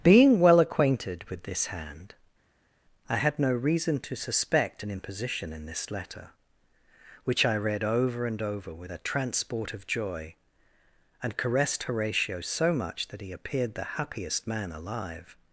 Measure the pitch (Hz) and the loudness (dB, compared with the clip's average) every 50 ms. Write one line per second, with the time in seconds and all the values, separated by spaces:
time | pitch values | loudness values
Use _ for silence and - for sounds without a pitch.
0 | - 170 196 233 269 277 247 185 170 175 170 170 160 - - - 151 135 135 113 | 10 10 10 10 10 10 8 8 8 8 8 8 6 4 2 2 4 4 2 0
1 | - 101 87 85 - - 92 85 - - - - - - 95 85 78 76 76 78 | -2 -8 -8 -8 -8 -10 -10 -10 -8 -8 -4 -4 -4 -4 -6 -8 -8 -10 -12 -14
2 | 90 104 - _ _ _ _ _ _ _ _ _ _ _ _ _ _ _ _ _ | -16 -20 -20 _ _ _ _ _ _ _ _ _ _ _ _ _ _ _ _ _
3 | _ - 120 110 143 151 147 - 143 131 127 120 123 147 165 165 - 170 151 131 | _ -4 -2 0 0 0 2 2 2 2 2 2 2 2 2 2 0 0 -2 -2
4 | - - 131 - - - 113 - - - - 151 117 95 - - - 104 101 92 | -4 -6 -8 -8 -6 -2 -2 -2 0 2 2 2 2 2 -4 -8 -8 -6 -6 -6
5 | - - 98 98 117 123 - - 95 80 78 78 78 78 80 - - - 104 98 | -8 -8 -6 -6 -6 -6 -6 -6 -6 -8 -8 -8 -10 -8 -8 -8 -8 -6 -6 -8
6 | 90 - - 90 87 - _ _ _ _ _ _ _ _ _ _ _ _ _ - | -8 -10 -14 -16 -16 -18 _ _ _ _ _ _ _ _ _ _ _ _ _ -20
7 | - - - - _ - 120 - - 123 110 107 104 107 107 101 104 107 113 120 | -20 -20 -20 -8 _ -2 0 2 2 2 2 2 0 0 0 0 0 2 2 2
8 | 127 127 120 120 120 117 110 104 110 104 104 101 92 90 80 82 87 87 90 - | 2 2 0 -2 -4 -4 -2 -2 -4 -4 -4 -6 -8 -10 -12 -10 -10 -10 -12 -8
9 | _ - - 143 135 123 - - - - 123 113 107 - - 98 - - - 120 | _ -4 -2 -2 -2 -2 -4 -4 -4 -4 -4 -4 -4 -6 -8 -12 -6 -6 -4 -4
10 | 107 98 90 80 78 78 - _ _ _ _ _ _ _ _ _ _ _ _ _ | -2 -4 -4 -6 -8 -10 -14 _ _ _ _ _ _ _ _ _ _ _ _ _
11 | _ _ _ _ - 120 107 - - 120 117 135 143 - - - - - 123 110 | _ _ _ _ -6 -4 -4 -2 -2 0 2 2 2 0 -2 -6 -4 -4 -2 -2
12 | 107 110 101 - - - 95 90 - - - - 160 170 170 135 95 85 - - | -2 -2 -2 -2 -2 -4 -6 -8 -8 -8 -2 0 2 2 2 0 -2 -4 -6 -8
13 | - - - 98 101 92 90 - _ - - 135 123 113 107 - 95 - - - | -10 -10 -10 -12 -10 -10 -10 -10 _ -4 -2 -2 -2 -2 -4 -8 -8 -6 -4 -6
14 | 147 - - 113 92 78 - - - 110 110 110 104 87 80 80 82 95 113 117 | -6 -4 -6 -8 -6 -4 -6 -6 -4 -4 -4 -4 -4 -6 -8 -8 -8 -6 -6 -6
15 | 98 87 80 82 82 - - _ _ _ | -6 -6 -10 -12 -14 -18 -20 _ _ _